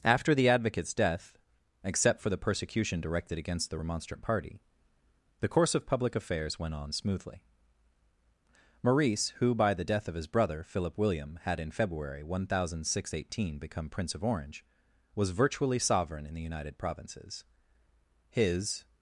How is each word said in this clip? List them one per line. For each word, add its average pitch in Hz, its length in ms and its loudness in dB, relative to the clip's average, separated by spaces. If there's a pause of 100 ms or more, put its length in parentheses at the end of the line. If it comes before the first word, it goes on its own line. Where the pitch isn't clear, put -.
After 131 300 6
the 131 160 8
Advocate's 113 460 2
death, 87 420 0 (460)
except 98 380 2
for 107 100 0
the 92 60 0
persecution 95 640 -2
directed 85 360 -2
against 85 320 -4
the - 80 -6
Remonstrant 80 480 -6
party, 104 380 -2 (800)
the 107 80 -2
course 170 260 4
of - 140 0
public 123 260 0
affairs 80 460 -4
went 80 160 -4
on 73 160 -8
smoothly. - 500 -4 (1400)
Maurice, 123 460 4 (100)
who 123 160 4
by 104 180 4
the 87 120 -2
death 107 220 0
of 85 60 -4
his 80 140 -4
brother, 82 340 2
Philip 87 380 -4
William, 82 440 0
had 87 160 -2
in 78 120 -6
February, 76 500 -4
one 92 240 -2
thousand 85 400 -2
six - 240 -4
hundred 78 120 -4
eighteen, 85 360 -4
become 78 320 -8
Prince - 240 -6
of 78 100 -6
Orange, 78 400 -4 (520)
was 101 160 2
virtually 127 480 2
sovereign 78 480 0
in 80 80 -10
the 80 80 -6
United 76 340 -6
Provinces. - 680 -8 (840)
His 98 560 0 (160)